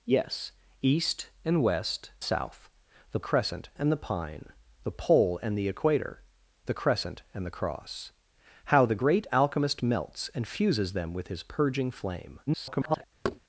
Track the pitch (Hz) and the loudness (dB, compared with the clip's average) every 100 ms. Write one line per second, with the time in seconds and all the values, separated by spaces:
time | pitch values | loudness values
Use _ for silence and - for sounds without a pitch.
0 | - 123 - - - _ _ _ 135 156 | 4 2 2 -8 -10 _ _ _ 2 2
1 | - - - _ 156 170 113 87 - - | 0 -6 -10 _ 0 2 4 2 -2 -8
2 | - - - 76 64 - - _ _ - | -12 -12 -4 -2 -4 -10 -20 _ _ -20
3 | - 110 - 139 107 82 - - 147 151 | -6 -6 2 0 2 -6 -10 -2 0 0
4 | - 92 78 78 - - _ _ - - | -2 -4 -4 -10 -16 -20 _ _ -8 -6
5 | - 156 95 87 110 104 98 95 156 147 | 4 6 6 0 -2 -2 -2 0 2 2
6 | - - - _ _ _ - - 147 123 | -2 -10 -20 _ _ _ -6 -2 0 0
7 | 90 85 _ - 90 - 90 - - - | -2 -10 _ -8 -8 -4 -4 -4 -10 -14
8 | - _ _ _ - - - 147 120 104 | -16 _ _ _ -20 -20 4 6 6 4
9 | 135 196 - 127 143 151 143 - 120 113 | 4 2 2 2 4 2 0 0 2 2
10 | - - - - 113 - 208 113 92 95 | -2 -10 -8 -6 -6 0 2 2 0 -2
11 | 82 90 - 87 - - 147 131 127 - | -4 -6 -6 -8 -6 0 0 2 -4 -4
12 | 98 90 - 65 - 160 - - 135 151 | -6 -6 -10 -8 -4 -4 -2 -4 -2 -4
13 | - _ - - | -4 _ -6 -6